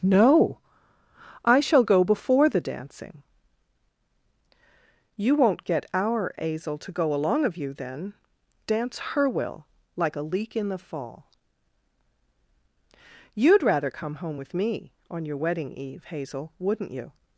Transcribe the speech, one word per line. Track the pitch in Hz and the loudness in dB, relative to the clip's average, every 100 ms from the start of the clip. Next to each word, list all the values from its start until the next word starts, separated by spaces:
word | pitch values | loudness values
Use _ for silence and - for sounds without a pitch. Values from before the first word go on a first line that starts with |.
'No. | 185 190 240 311 - - _ _ _ _ _ _ - - | 4 6 6 6 4 -2 _ _ _ _ _ _ -20 -6
I | - 262 | 2 2
shall | - 285 | 6 4
go | 220 185 | 6 4
before | 180 208 - 262 294 | 4 0 4 4 4
the | 185 | 2
dancing.' | 131 131 131 - - 147 _ _ _ _ _ _ _ _ _ _ _ _ _ _ _ _ _ _ _ | -2 -8 -12 -16 -16 -18 _ _ _ _ _ _ _ _ _ _ _ _ _ _ _ _ _ _ _
'You | - 214 | -4 0
won't | 294 240 180 | 4 2 2
get | - 165 - | -2 -2 -2
our | 185 208 233 180 - | -2 -2 -2 -4 -4
'Azel | 160 156 156 151 | -6 -4 -6 -8
to | - | -8
go | 170 160 | -2 0
along | 143 151 277 | 0 0 0
of | 277 147 | -2 -4
you, | 139 | -8
then. | 139 127 135 196 - _ _ _ _ | -8 -10 -8 -10 -14 _ _ _ _
Dance | - 214 247 - | -4 -2 -2 -8
her | - 294 277 | -6 -2 0
will, | 185 113 - - _ _ | 0 -6 -8 -18 _ _
like | - 160 | -4 -4
a | 147 | -4
leak | 151 185 220 | -4 -4 -4
in | 226 208 | -6 -4
the | 185 | -6
fall.' | _ 156 120 - _ _ _ _ _ _ _ _ _ _ _ _ _ _ _ _ _ _ - - _ | _ -10 -10 -14 _ _ _ _ _ _ _ _ _ _ _ _ _ _ _ _ _ _ -20 -20 _
'You'd | - 277 392 | 0 4 6
rather | 269 147 139 | 4 2 0
come | - 156 | -6 -8
home | 151 165 147 | -6 -8 -8
with | 135 | -6
me | 175 220 185 - _ _ | -4 -2 -4 -10 _ _
on | 170 | -8
your | 151 143 | -6 -4
wedding | 165 170 139 | -2 -4 -6
eve, | - 135 139 | -8 -12 -12
Hazel, | - 151 139 135 160 _ | -12 -10 -8 -10 -10 _
wouldn't | 185 214 208 | -4 -4 -6
you?' | 131 117 _ _ | -10 -12 _ _